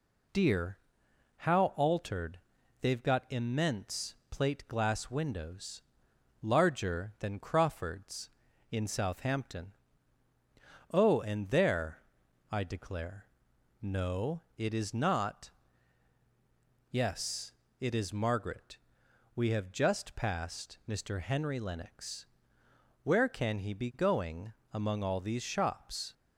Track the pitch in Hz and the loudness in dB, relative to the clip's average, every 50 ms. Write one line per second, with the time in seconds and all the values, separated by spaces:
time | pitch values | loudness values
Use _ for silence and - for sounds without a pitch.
0 | _ _ _ _ _ _ - 196 196 147 101 87 85 92 98 _ _ _ _ _ | _ _ _ _ _ _ 2 4 6 6 6 4 2 -2 -6 _ _ _ _ _
1 | _ _ _ _ _ _ _ _ - 160 170 185 190 - - - 143 156 175 170 | _ _ _ _ _ _ _ _ 0 4 4 4 4 2 2 2 2 4 4 2
2 | - - - 90 85 80 90 - _ _ _ _ _ _ _ _ - 127 131 123 | -2 -4 -4 -4 -4 -6 -8 -14 _ _ _ _ _ _ _ _ 0 0 0 2
3 | - 143 127 127 - _ 135 120 117 117 123 143 170 165 120 98 - - - - | 2 2 2 2 0 _ -4 -2 -2 0 2 2 2 2 0 -2 -4 -8 -8 -6
4 | - - - _ _ _ - - 139 139 143 - - - 120 113 110 107 110 101 | -6 -8 -10 _ _ _ -2 0 0 0 0 -2 -8 -4 0 2 2 2 2 0
5 | - - 120 147 160 151 110 87 78 82 90 101 - - - - _ _ _ _ | -4 -4 -4 -2 -2 -2 -2 -4 -6 -6 -10 -12 -12 -12 -14 -14 _ _ _ _
6 | _ _ _ _ _ _ _ _ - 110 117 147 180 180 135 - - 92 87 85 | _ _ _ _ _ _ _ _ 0 4 6 6 6 6 4 0 -2 -2 -2 -2
7 | 95 107 - _ - 101 101 98 - - - 160 165 151 - - 92 82 85 92 | -4 -8 -8 _ -4 -4 -4 -6 -6 2 4 4 4 4 0 -4 -6 -6 -6 -8
8 | - - - - - - _ _ _ _ _ _ _ _ - 110 107 104 - - | -12 -12 -12 -12 -12 -14 _ _ _ _ _ _ _ _ -2 -2 -2 -2 -2 0
9 | 104 92 90 - - 131 135 139 131 _ - 90 85 98 - _ _ _ _ _ | 0 0 -2 -2 -2 -2 0 0 -4 _ -10 -10 -10 -10 -16 _ _ _ _ _
10 | _ _ _ _ _ _ _ _ _ _ _ - - - - - - _ - 175 | _ _ _ _ _ _ _ _ _ _ _ -20 -20 -20 -20 -20 -14 _ 4 6
11 | 214 220 165 110 110 107 104 104 104 95 131 160 196 156 98 85 80 82 - - | 6 6 6 4 2 0 -2 -2 -2 2 4 4 4 4 4 2 0 -4 -8 -14
12 | _ _ _ _ _ _ _ _ _ _ 110 104 98 87 101 92 - - 98 85 | _ _ _ _ _ _ _ _ _ _ -2 -2 -2 -2 -6 -8 -6 -6 -4 -4
13 | 82 87 95 98 - _ _ _ _ _ _ _ _ _ _ _ - 98 95 95 | -4 -4 -8 -12 -18 _ _ _ _ _ _ _ _ _ _ _ -6 -2 0 0
14 | 90 90 90 92 107 139 170 165 _ _ _ - 113 110 110 113 107 98 - 113 | 0 0 0 0 0 -2 -4 -6 _ _ _ -4 -2 0 0 0 -2 0 -2 0
15 | 139 185 185 123 101 104 - _ - - _ _ _ _ _ _ _ _ _ _ | 2 2 2 2 0 -2 -4 _ -20 -20 _ _ _ _ _ _ _ _ _ _
16 | _ _ _ _ _ _ _ _ _ _ _ _ _ _ _ _ _ _ - 123 | _ _ _ _ _ _ _ _ _ _ _ _ _ _ _ _ _ _ 0 0
17 | 123 104 90 - - - - - - - _ _ _ _ _ _ 131 123 113 113 | 0 0 0 -4 -6 -6 -6 -6 -8 -12 _ _ _ _ _ _ -4 0 0 0
18 | 101 90 107 104 107 117 120 110 - 90 80 - _ _ - _ _ _ _ _ | -2 -2 -2 0 2 2 2 0 0 -4 -8 -8 _ _ -20 _ _ _ _ _
19 | _ _ _ _ _ _ _ 120 120 113 113 107 95 92 - - 139 175 202 - | _ _ _ _ _ _ _ 0 2 2 2 0 -2 -4 -2 2 2 2 2 0
20 | - - - - - 107 90 82 82 85 - - - - - - _ - 107 98 | -6 -10 -6 -4 -2 -2 0 -2 -4 -6 -8 -12 -12 -14 -16 -16 _ -6 -6 -6
21 | - - 101 95 82 - 135 143 156 147 139 123 110 95 87 82 82 - _ - | -4 -4 -6 -4 -2 -2 -2 -2 -2 -2 -4 -4 -4 -4 -6 -6 -8 -12 _ -14
22 | - - - - - _ _ _ _ _ _ _ _ _ _ _ _ _ _ _ | -12 -12 -12 -12 -14 _ _ _ _ _ _ _ _ _ _ _ _ _ _ _
23 | _ 131 165 220 262 240 - - 123 110 107 101 95 104 101 98 123 120 - - | _ 2 4 4 4 2 0 -2 0 0 0 0 -2 -4 -4 -4 -4 -6 -2 0
24 | 175 196 190 117 87 82 80 82 95 110 - _ _ _ - 107 104 104 104 104 | 2 2 2 2 0 -2 -4 -8 -10 -12 -14 _ _ _ -4 -2 0 0 0 0
25 | 101 95 95 95 90 107 113 120 - - - 202 190 120 - - - - - - | 0 0 0 0 -2 -2 -4 -4 -4 -4 0 0 0 0 0 -4 -12 -10 -8 -8
26 | - - - _ _ _ _ | -8 -10 -12 _ _ _ _